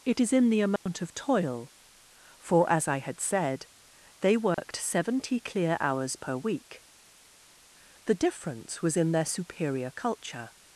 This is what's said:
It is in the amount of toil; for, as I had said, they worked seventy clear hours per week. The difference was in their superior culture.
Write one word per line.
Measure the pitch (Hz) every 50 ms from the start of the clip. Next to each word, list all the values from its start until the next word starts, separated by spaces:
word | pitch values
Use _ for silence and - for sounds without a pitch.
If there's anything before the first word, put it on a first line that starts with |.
| _
It | 254 233 -
is | 247 208
in | 262 262 247 233
the | 226 214
amount | 208 196 202 - - 190 170 -
of | 175 170 -
toil; | - - - 269 208 170 139 123 120 117 - - - - - - - - - - - - - - -
for, | - - 180 170 170 -
as | 170 160 - 160
I | 139 135
had | 131 147 - -
said, | - - 208 196 170 135 135 135 - - - - - - - - - - - -
they | - 190 214 233
worked | 220 196 170 - - - -
seventy | - - - - 175 170 - 247 262 - - 254 233
clear | - - - 202 170 165 165 -
hours | - 143 135 131 131 131 -
per | - - - 131
week. | 127 131 220 190 - - - - - - - - - - - - - - - - - - - - - - - - - - - - - -
The | - 214
difference | - - 359 - - - 170 123 113 - - - -
was | - 165 151
in | 180 165 165
their | 165 160 156
superior | - - - 175 - - - 170 147 135 131 127 127
culture. | - - - 240 - - - - - 123 117 110 - - - - -